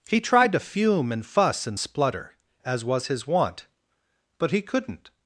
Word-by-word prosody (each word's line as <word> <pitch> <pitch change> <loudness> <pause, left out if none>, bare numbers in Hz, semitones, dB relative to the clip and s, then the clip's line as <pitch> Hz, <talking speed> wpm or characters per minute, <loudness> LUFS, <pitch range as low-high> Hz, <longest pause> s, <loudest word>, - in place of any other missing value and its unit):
He 220 - +3
tried 245 +2 +5
to - - +2
fume 200 - 0
and 110 -1 -5
fuss 185 - +1
and 105 -4 -6
splutter, - - -3 0.3
as 125 -2 -3
was 130 +1 -1
his 130 -3 -4
wont; 180 +4 0 0.7
but 165 - 0
he 200 +2 +1
couldn't. 260 +5 -6
165 Hz, 170 wpm, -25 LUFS, -, 0.7 s, tried